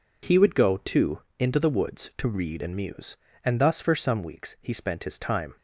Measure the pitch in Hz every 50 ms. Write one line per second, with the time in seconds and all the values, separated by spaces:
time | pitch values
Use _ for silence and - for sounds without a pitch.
0 | _ _ _ _ - - 175 185 190 - - - 117 98 95 95 _ - - 151
1 | 104 73 76 - _ _ _ - 123 131 127 147 151 156 135 101 85 - - -
2 | - - _ - - 123 104 95 90 78 80 80 85 85 90 101 98 87 - -
3 | - - - _ _ _ _ _ _ 123 120 120 135 156 160 - - - 160 -
4 | - 139 117 107 87 82 76 - - - - _ _ - 117 - _ 95 85 80
5 | - - - - - - 113 92 80 69 - _